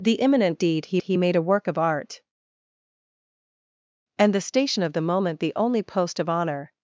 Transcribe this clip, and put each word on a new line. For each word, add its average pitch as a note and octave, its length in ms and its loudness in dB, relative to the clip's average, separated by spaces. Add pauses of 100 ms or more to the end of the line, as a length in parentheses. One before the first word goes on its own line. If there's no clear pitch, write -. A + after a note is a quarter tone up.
The A3+ 100 2
imminent A3+ 440 2
deed D#3+ 280 0
he F3+ 160 -2
he F#3 140 -2
made F3+ 220 2
a E3 60 2
work G3 240 0
of D#3+ 100 -4
art; D#3+ 460 -2 (1900)
and G#3 160 4
the G3 80 0
station B3+ 440 -2
of D#3 80 -2
the E3 80 -2
moment F3 400 -2
the D#3+ 160 -2
only A3+ 260 0
post F3+ 380 -4
of D#3+ 80 -2
honor. E3 440 -4 (160)